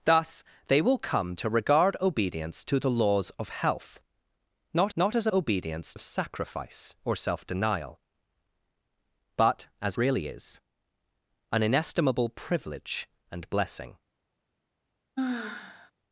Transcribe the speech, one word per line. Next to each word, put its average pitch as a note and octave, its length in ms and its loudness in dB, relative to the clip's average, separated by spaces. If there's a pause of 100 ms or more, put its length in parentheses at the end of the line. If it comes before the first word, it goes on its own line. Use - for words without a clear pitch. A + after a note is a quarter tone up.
Thus D#3+ 380 2 (240)
they C#3+ 140 4
will B3 160 4
come F2+ 400 0
to A2+ 120 -2
regard D3 520 4
obedience F2 640 0
to C#3 140 2
the C3+ 100 2
laws G#2 480 2
of - 120 -6
health, - 520 -4 (720)
not F#3+ 220 2
not G3 200 0
as A3 120 2
a G#3+ 60 4
obedience F#2 640 -2
of - 80 -10
sacrifice - 960 -6 (100)
or A2+ 120 0
self - 280 -2
denial, F#2 540 -2 (1400)
but - 300 2 (140)
as G2+ 160 0
really A#2 300 2
is, - 320 -8 (920)
an A2 100 2
inestimable B2+ 680 2
privilege - 760 -6 (220)
and F2 200 -8
blessing. F2+ 460 -2 (2250)